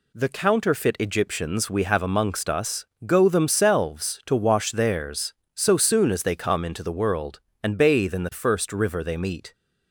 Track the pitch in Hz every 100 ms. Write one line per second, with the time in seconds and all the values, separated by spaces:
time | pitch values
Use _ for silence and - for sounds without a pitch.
0 | _ 117 135 - 190 220 202 143 127 -
1 | 107 104 104 - 78 101 - 98 92 101
2 | 92 98 107 85 - 80 - - - _
3 | 110 180 190 170 156 - 208 175 82 76
4 | - - - 131 107 107 - 107 113 87
5 | 73 73 - _ _ - - 185 - 220
6 | 165 90 92 85 - 90 85 82 82 85
7 | 110 85 73 - _ _ 107 104 151 139
8 | 95 92 87 - 127 107 - 101 104 87
9 | 80 82 95 82 - _ _ _ _